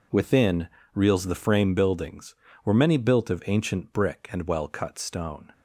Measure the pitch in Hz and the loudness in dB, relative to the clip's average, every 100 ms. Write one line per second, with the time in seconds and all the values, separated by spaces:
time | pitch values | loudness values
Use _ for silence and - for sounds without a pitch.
0 | _ 101 - 135 107 87 82 _ _ 101 | _ -2 2 2 4 0 -6 _ _ 0
1 | 101 95 92 87 - 104 98 92 95 87 | 2 2 -2 -4 0 2 2 2 0 0
2 | 78 80 - _ _ - - 107 156 151 | -6 -12 -20 _ _ -8 0 2 4 2
3 | 117 127 - 90 - 104 - 95 - - | 2 2 0 -6 -2 -2 -2 -6 -4 -2
4 | 98 - - 92 85 82 71 - - - | -2 -4 -10 -8 -4 -4 -4 -8 -10 -10
5 | - 90 80 73 - _ | -10 -8 -8 -10 -18 _